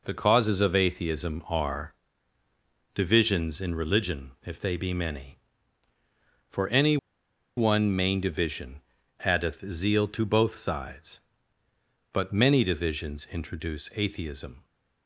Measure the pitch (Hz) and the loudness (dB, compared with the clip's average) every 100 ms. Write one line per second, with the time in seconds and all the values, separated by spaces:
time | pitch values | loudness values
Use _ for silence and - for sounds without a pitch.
0 | - 87 104 120 107 95 101 95 92 - | -8 0 4 4 4 2 4 4 2 0
1 | 82 78 87 78 - 82 73 69 76 _ | -4 -2 -4 -6 -2 -2 0 -4 -8 _
2 | _ _ _ _ _ _ _ _ _ - | _ _ _ _ _ _ _ _ _ -2
3 | 87 113 107 92 82 78 92 82 80 104 | 4 4 6 2 0 -4 -6 -4 0 0
4 | 92 71 67 - - 82 98 90 90 90 | 0 -8 -10 -14 -12 -6 -4 -4 -4 -4
5 | 85 73 71 - _ _ _ _ _ _ | -4 -6 -12 -20 _ _ _ _ _ _
6 | _ _ _ _ _ - 95 123 151 147 | _ _ _ _ _ -4 0 2 4 2
7 | _ _ _ _ _ - 110 104 104 95 | _ _ _ _ _ 0 4 4 4 2
8 | 92 95 92 82 82 - 67 69 _ _ | 2 0 0 -2 -2 -4 -12 -14 _ _
9 | _ _ 95 87 82 - 98 82 101 104 | _ _ 0 0 0 -6 -8 -2 0 2
10 | 104 - 107 107 113 - - 73 65 - | 0 -2 2 2 2 -2 -6 -4 -8 -14
11 | - - _ _ _ _ _ _ _ _ | -18 -20 _ _ _ _ _ _ _ _
12 | _ 98 92 101 127 143 95 80 82 73 | _ -4 0 4 6 6 2 0 -2 -2
13 | 80 73 - 85 78 80 85 76 - - | -8 -8 -8 -8 -8 -8 -6 -6 -8 -4
14 | 104 - 80 73 73 64 _ _ _ _ | -4 -2 -8 -8 -12 -16 _ _ _ _